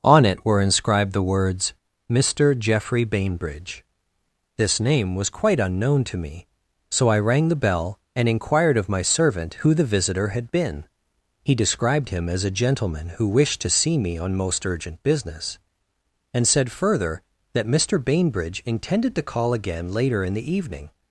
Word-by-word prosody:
On 145 Hz, 0 st, +9 dB
it 95 Hz, -4 st, 0 dB
were 105 Hz, -2 st, +3 dB
inscribed 100 Hz, +1 st, +2 dB
the 100 Hz, -, 0 dB
words, 95 Hz, 0 st, 0 dB, 0.4 s
"Mister 135 Hz, +3 st, +3 dB
Geoffrey 115 Hz, +1 st, 0 dB
Bainbridge." 90 Hz, -6 st, -5 dB, 0.7 s
This -, -, +2 dB
name 110 Hz, -6 st, +1 dB
was 100 Hz, +1 st, -1 dB
quite 215 Hz, -4 st, +1 dB
unknown 115 Hz, +9 st, +1 dB
to 95 Hz, -, -7 dB
me, 85 Hz, +1 st, -10 dB, 0.4 s
so 125 Hz, -3 st, +3 dB
I 105 Hz, -1 st, +4 dB
rang 125 Hz, +10 st, +2 dB
the 165 Hz, -4 st, -1 dB
bell 95 Hz, -2 st, -1 dB, 0.2 s
and 120 Hz, -1 st, +1 dB
inquired 150 Hz, +6 st, +2 dB
of 105 Hz, -3 st, -1 dB
my 95 Hz, -2 st, -2 dB
servant 95 Hz, -, +2 dB
who 155 Hz, 0 st, +3 dB
the 155 Hz, -10 st, 0 dB
visitor 95 Hz, +1 st, +1 dB
had 120 Hz, +2 st, -6 dB
been. 115 Hz, -, -3 dB, 0.6 s
He 140 Hz, -, +3 dB
described 120 Hz, +4 st, +1 dB
him 85 Hz, -2 st, -4 dB
as 95 Hz, +3 st, -2 dB
a 95 Hz, -1 st, -3 dB
gentleman 110 Hz, -, -1 dB
who 105 Hz, +6 st, -3 dB
wished 135 Hz, +8 st, +2 dB
to -, -, -3 dB
see 160 Hz, 0 st, +4 dB
me 85 Hz, -8 st, -3 dB
on 90 Hz, +3 st, -4 dB
most 95 Hz, 0 st, -2 dB
urgent 90 Hz, -2 st, -7 dB
business, 115 Hz, -, -3 dB, 0.7 s
and 120 Hz, -1 st, +2 dB
said 130 Hz, -5 st, +4 dB
further 180 Hz, -, -1 dB, 0.3 s
that 115 Hz, -2 st, -1 dB
Mister 155 Hz, +6 st, +2 dB
Bainbridge 125 Hz, -, -1 dB
intended 190 Hz, -, -2 dB
to 160 Hz, -, -3 dB
call 120 Hz, -2 st, -2 dB
again 90 Hz, -5 st, -5 dB
later 115 Hz, -3 st, 0 dB
in 95 Hz, +1 st, -3 dB
the 115 Hz, +9 st, -5 dB
evening. 75 Hz, -, -5 dB
110 Hz, 170 wpm, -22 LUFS, 95-135 Hz, 0.7 s, On